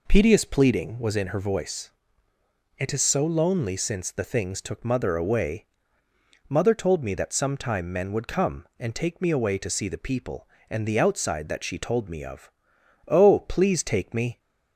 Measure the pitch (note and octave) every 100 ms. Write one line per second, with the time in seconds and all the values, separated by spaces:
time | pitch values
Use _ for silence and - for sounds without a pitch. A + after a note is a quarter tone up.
0 | - F#3+ A3 G#3 - - C3+ G#2 E2 A#2
1 | A#2 G2+ F#2 G2+ G2+ F#2+ - - - _
2 | _ _ _ _ _ _ _ _ C3+ C#3
3 | - C#3+ D#3 D#3+ E3 F#3+ G#2 F#2 - G2+
4 | - - F#2+ B2 F#2 F#2+ - G#2+ A#2 B2
5 | A2 E2 F2 A2+ D#2 G#2 _ _ _ _
6 | _ _ _ _ _ C#3+ F#3 A3 F#3 F#3
7 | A2+ F#2 D#2+ - C#3 C#3 - G2+ F2 F2+
8 | F#2+ G#2+ - - E3 C#2 - _ A#2+ -
9 | F3 - F3 D3 G#2+ G2 F#2+ - G2+ -
10 | - B2+ - C2+ _ _ _ A2 G#2+ G#2+
11 | F3+ G3 - D#2 D#2 D#2 - F2 - A#2+
12 | G2 E2 C2+ C2 - _ _ _ _ _
13 | - D#3+ G3+ D#3+ - - G3 F3 - G2+
14 | - A2+ A#2+ - _ _ _